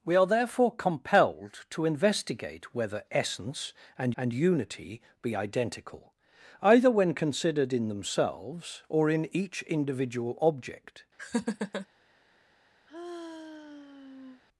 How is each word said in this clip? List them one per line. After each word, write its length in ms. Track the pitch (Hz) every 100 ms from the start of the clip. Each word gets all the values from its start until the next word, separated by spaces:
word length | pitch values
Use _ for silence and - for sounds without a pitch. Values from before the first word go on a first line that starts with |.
We 120 | 165
are 100 | 180
therefore 500 | 185 226 240 - 240
compelled 880 | - 185 156 - 202 120 78 101 - -
to 160 | -
investigate 880 | 160 147 196 202 - 123 76 80 -
whether 300 | 120 110 104 -
essence 600 | - - - 98 156 - - - -
and 160 | 127 117
and 160 | 123
unity 680 | 120 175 165 104 - 80 113 _ _
be 140 | 120
identical 760 | 104 104 123 113 - - - _ _ _ _ - -
either 300 | 196 247 254
when 240 | 214 180
considered 580 | 151 156 127 170 147 131
in 140 | 127 110
themselves, 960 | 101 - - 117 71 101 170 - - _
or 200 | 156 156
in 240 | 160 160
each 300 | 165 196 -
individual 760 | - 160 143 131 131 120 120 123
object. 640 | 160 139 - - - - _ _ - 233 - 214 202 190 190 _ _ _ _ _ _ _ _ _ _ 330 349 339 330 320 320 311 302 294 285 277 269 269 262 254 _